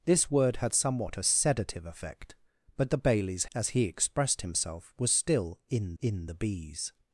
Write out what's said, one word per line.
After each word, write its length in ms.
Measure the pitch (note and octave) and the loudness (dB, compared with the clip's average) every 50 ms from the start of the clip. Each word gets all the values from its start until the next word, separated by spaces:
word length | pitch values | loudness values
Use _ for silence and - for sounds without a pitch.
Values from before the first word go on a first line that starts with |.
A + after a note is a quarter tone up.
| _ | _
This 260 | D#3+ F3+ E3+ - - | 4 4 4 4 2
word 260 | C#3+ C#3 C3 B2+ A#2+ | 4 4 4 4 2
had 160 | - B2 A#2 - | 0 -2 0 2
somewhat 440 | - - C3+ C3 B2 G#2+ F2 - | 2 2 2 0 -2 -4 -4 -6
a 60 | - F#2 | -2 0
sedative 640 | - - - - D#3 C#3 - F#2+ - - F2 E2 | 2 2 4 4 2 2 2 -2 -4 -6 -10 -10
effect, 500 | E2+ E2 - - D#2+ - _ - - - _ _ _ _ _ _ - _ | -10 -12 -10 -10 -10 -10 _ -16 -18 -18 _ _ _ _ _ _ -16 _
but 140 | - C3+ C3 | -2 0 0
the 80 | - | 0
Bailie's 480 | C#3 - C#3 A#2 G#2+ G2 F#2 F#2 F2+ - - - | 2 4 4 4 4 2 -2 -2 -4 -4 -4 -4
as 140 | A#2+ G#2 - | -4 -4 0
he 160 | - B2 A#2 | 2 2 2
expressed 560 | F2 - - - - _ C#3+ C#3 C3+ - - | 2 0 -2 -4 -2 _ -2 0 0 -2 -4
himself, 520 | - F2+ E2 - - E2 D#2+ E2+ - - _ - | -4 -4 -2 -4 -4 -4 -6 -12 -14 -18 _ -2
was 120 | B2 A#2 | 0 2
still 480 | - - - - D#3+ B2 F#2 E2 F#2 _ _ _ | 2 0 2 2 2 2 2 -2 -8 _ _ _
'in 260 | C3 A#2 G#2 F2+ E2+ - | -2 -2 -2 -2 -4 -2
in 260 | - A#2 G2+ F2+ E2+ | -2 -2 -2 -2 -6
the 80 | D#2+ E2+ | -8 -6
bees.' 580 | E2+ A2 G#2+ G2+ F2 D#2+ D2+ D2+ - - - _ _ _ _ | -4 -4 -4 -4 -4 -8 -10 -10 -10 -10 -10 _ _ _ _